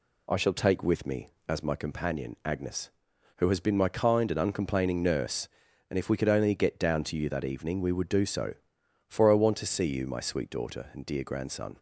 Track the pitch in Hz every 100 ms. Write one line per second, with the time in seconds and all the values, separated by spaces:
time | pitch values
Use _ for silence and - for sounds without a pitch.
0 | _ _ - 92 98 90 101 98 82 82
1 | 67 65 - _ - 78 73 71 76 -
2 | 85 78 58 - 78 71 65 - - _
3 | _ _ _ _ 87 95 104 98 95 -
4 | 120 117 110 76 92 98 101 98 92 90
5 | 87 76 60 - - _ _ _ _ 92
6 | - 110 104 107 104 101 92 - 85 80
7 | 73 80 73 69 67 67 78 95 90 90
8 | 90 98 101 - 52 - _ _ _ _
9 | _ - 107 104 110 104 104 - 85 65
10 | 65 60 - 69 55 65 58 60 60 67
11 | 67 71 65 67 67 - 50 -